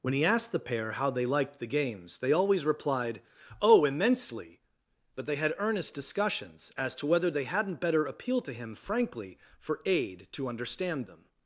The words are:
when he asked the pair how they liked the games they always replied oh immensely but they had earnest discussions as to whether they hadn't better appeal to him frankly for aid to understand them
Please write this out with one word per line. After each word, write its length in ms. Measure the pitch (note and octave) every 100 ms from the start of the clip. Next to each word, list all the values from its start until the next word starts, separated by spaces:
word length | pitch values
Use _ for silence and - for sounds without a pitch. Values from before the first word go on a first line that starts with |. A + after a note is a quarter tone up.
when 120 | B2+
he 120 | C3+
asked 260 | E3 A3 -
the 80 | E3+
pair 340 | - A#2 A2
how 160 | A2 C#3
they 140 | B2
liked 340 | B2 D3 C#3 -
the 80 | -
games 520 | C#3+ C#3 G2+ F2 -
they 120 | C3
always 340 | D#3 G3 G3
replied 560 | D3 - D3 C3 A#2+ G#2+ _ - - -
oh 240 | A3 G#3+
immensely 760 | D3 C#3 A3 B3+ - A2+ E2+ F2 _ _ _ _ _
but 100 | -
they 100 | A#2+
had 180 | C#3+ D#3 E3+
earnest 360 | G#3 G#3 -
discussions 800 | C#3 - - G#3 - F#2 D#2+ - -
as 180 | C3
to 100 | -
whether 240 | C#3+ E3+ F3
they 140 | C#3+
hadn't 360 | C3 F#3 G3 D3+
better 260 | F3 D#3+
appeal 360 | C#3+ C3 - B3+
to 120 | -
him 200 | A#2 A2+
frankly 640 | G#2+ - A#3 A#3+ A#2+ G2 F2+ - -
for 220 | - D3+
aid 420 | F#3+ F3 A2+ F#2 F#2
to 160 | - C3
understand 580 | A#2 A#2+ - F#3 D3+
them 200 | G2 D#2+ _ _